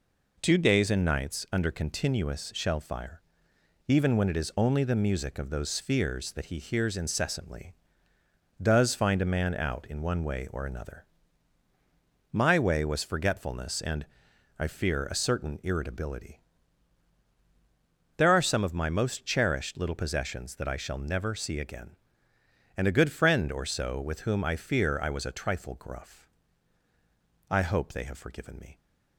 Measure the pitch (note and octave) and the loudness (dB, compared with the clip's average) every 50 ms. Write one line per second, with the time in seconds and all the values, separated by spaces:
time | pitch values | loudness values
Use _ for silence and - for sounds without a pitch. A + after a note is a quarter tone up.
0 | _ _ _ _ _ _ _ _ - - E3 F#3 E3 A2+ G2+ G2+ G#2 F#2+ G#2+ F#2+ | _ _ _ _ _ _ _ _ 2 4 4 6 6 6 6 6 6 4 4 4
1 | F2+ E2 D2 C#2 C2+ C#2+ - - - _ - F#2+ E2 D#2+ D#2 - D#2 D2+ - - | 4 4 2 2 0 -4 -6 -8 -6 _ -2 0 0 0 0 -2 -4 -4 -2 -2
2 | - C#3 C3 A2+ E2+ C#2+ C#2 C#2 - - - - - F#2 D#2+ D2+ - - C#2 B1 | 0 0 2 0 0 -2 -4 -6 -8 -10 -8 -4 -2 -2 -2 -2 -4 -6 -8 -8
3 | B1+ C2 - - _ _ _ _ _ _ _ _ _ _ _ _ _ - C3 D3+ | -8 -10 -14 -18 _ _ _ _ _ _ _ _ _ _ _ _ _ 2 4 4
4 | C#3+ C#3 B2 G#2+ G2+ F#2+ D#2+ D#2+ D#2 - - - A2 B2 C3+ C#3+ C#3 B2 B2 A2 | 6 4 4 4 4 2 2 0 -2 -2 0 2 2 4 4 2 2 2 2 2
5 | G#2 G#2 G2 E2 C#2 C#2 - - C#2+ C2+ D2+ D2 D2 - - - - - C3+ C3 | 2 2 2 0 -2 -6 -6 -6 -6 -4 -4 -4 -4 -4 -6 -6 -2 0 0 0
6 | F#2 C2+ B1+ B1+ C2 - - D2 C#2+ - F2+ D2+ - - A#2+ A#2 A2+ A2+ F2+ F#2+ | 0 0 -2 -6 -8 -10 -10 -10 -8 -8 -8 -10 -6 -4 -2 -2 -2 -2 -2 -4
7 | E2+ D#2 - - E2 - - - E2+ D#2+ B1+ A#1 - F2+ - _ _ _ _ _ | -4 -4 -2 -2 -2 -4 -4 -10 -10 -12 -14 -14 -14 -16 -20 _ _ _ _ _
8 | _ _ _ _ _ _ _ _ _ _ _ - F#2+ G#2+ A2 A#2+ B2+ A#2+ - - | _ _ _ _ _ _ _ _ _ _ _ -2 4 6 6 6 6 4 2 2
9 | A2 G2+ G2 F#2 F#2 F2+ F#2 F2+ F2+ F2+ F2 - D2+ C#2 A#1+ C2+ - - D2 D2+ | 2 2 4 4 2 2 2 2 2 2 0 0 -2 -2 -2 -4 -8 -8 -8 -4
10 | D#2 F2 F2 E2+ D#2+ D2 C2+ C2 C2 - - C2 C#2 C#2 B1+ A#1+ - - - - | -2 0 0 0 0 -2 -4 -4 -6 -8 -6 -6 -6 -6 -6 -8 -10 -12 -14 -18
11 | _ _ _ _ _ _ _ _ _ _ _ _ _ _ _ _ _ _ _ _ | _ _ _ _ _ _ _ _ _ _ _ _ _ _ _ _ _ _ _ _
12 | _ _ _ _ _ _ - G#2+ B2 D3+ F3+ F3 B2 F#2 D#2+ D2+ D2+ D2+ D2+ D2 | _ _ _ _ _ _ 0 2 4 6 4 6 4 4 4 2 2 0 -2 -4
13 | - - - E2 E2+ G2 - - - C#2 B1 B1 B1+ B1+ - - - D#2 D#2+ D2+ | -4 -4 -4 0 0 0 0 0 -6 -8 -6 -6 -8 -8 -8 -6 -4 -4 -4 -4
14 | C#2+ _ _ _ _ _ _ _ _ _ _ - D#2 D#2 - - G2+ F#2+ D#2 C#2 | -6 _ _ _ _ _ _ _ _ _ _ -6 -6 -6 -4 -2 0 0 0 0
15 | C#2 - - - - - B2 - - D2+ D2 - - F2+ F2+ E2 C#2 - B1 - | -2 -4 -4 -2 0 0 0 0 -2 -6 -8 -6 -4 -2 -2 -2 -4 -6 -8 -8
16 | D#2+ C#2+ C#2 A#1+ - - - _ _ _ _ _ _ _ _ _ _ _ _ _ | -6 -6 -6 -10 -12 -16 -20 _ _ _ _ _ _ _ _ _ _ _ _ _
17 | _ _ _ _ _ _ _ _ _ _ _ _ _ _ _ _ _ _ _ _ | _ _ _ _ _ _ _ _ _ _ _ _ _ _ _ _ _ _ _ _
18 | _ _ _ - D3+ F3 F#3 F#3 D#3 - - A2+ G2+ F2+ D#2+ E2+ D#2+ D#2 E2 G2 | _ _ _ 4 6 6 6 6 4 4 2 2 2 0 0 0 0 2 2 2
19 | B2 C3 - - _ - - C3 A#2+ F#2 C#2+ C2+ - - - - F2 E2 E2 - | 0 0 -2 -8 _ -2 2 2 4 4 2 0 -2 -8 -6 -4 -4 -4 -2 -2
20 | F2 D2 D#2 D2 C2+ - - B1 B1 B1+ - - C#2+ C2+ C2+ - - - C#2+ C#2 | -2 -2 0 -2 -2 -4 -8 -10 -12 -12 -8 -6 -4 -4 -4 -4 -4 -6 -6 -6
21 | C#2 D2 F2+ F#2 F#2+ A2 A2 - - - D#2+ D2 D2 - - A#1+ A#1+ C2+ - _ | -4 -2 -2 -2 -2 -4 -6 -6 -6 -4 -4 -4 -4 -6 -10 -14 -14 -18 -20 _
22 | _ _ _ _ _ _ _ _ _ _ _ _ _ _ _ - F#2+ G2 F2 - | _ _ _ _ _ _ _ _ _ _ _ _ _ _ _ 2 2 4 6 6
23 | D#3+ D3 - - D#3+ D#3+ E3 B2 E2+ C2+ C2+ C2+ C2 - - - C2 B1 B1+ C#2 | 4 4 2 2 4 4 4 4 2 0 -2 -4 -4 -6 -4 -4 -4 -2 -4 -4
24 | C#2 D2+ D#2 - - A#2 G#2 G2+ E2+ D#2 E2 E2 - - C#3 C3 G2 D2+ C#2+ D2 | -4 -4 -6 -4 -2 -2 -2 0 0 -2 -2 -4 -4 -2 0 2 2 2 0 0
25 | D2+ D2+ C#2+ C#2 - C2+ - - - G#2+ F#2+ E2+ - C#2+ B1+ - - A#1+ B1+ B1 | -2 -4 -4 -4 -6 -6 -8 -6 -4 -4 -4 -4 -6 -12 -12 -12 -12 -14 -12 -14
26 | - - - - _ _ _ _ _ _ _ _ _ _ _ _ _ _ _ _ | -14 -20 -20 -20 _ _ _ _ _ _ _ _ _ _ _ _ _ _ _ _
27 | _ _ _ _ _ _ _ _ _ _ G2 G2 F2+ E2 G2+ E2+ C#2+ - - C2+ | _ _ _ _ _ _ _ _ _ _ 0 2 2 2 0 0 0 -2 -6 -8
28 | B1 C2+ C2+ - - - - - - - B1+ - B1 A#1 - _ _ _ _ _ | -8 -8 -10 -10 -12 -12 -12 -12 -14 -12 -14 -16 -16 -18 -20 _ _ _ _ _
29 | _ _ _ | _ _ _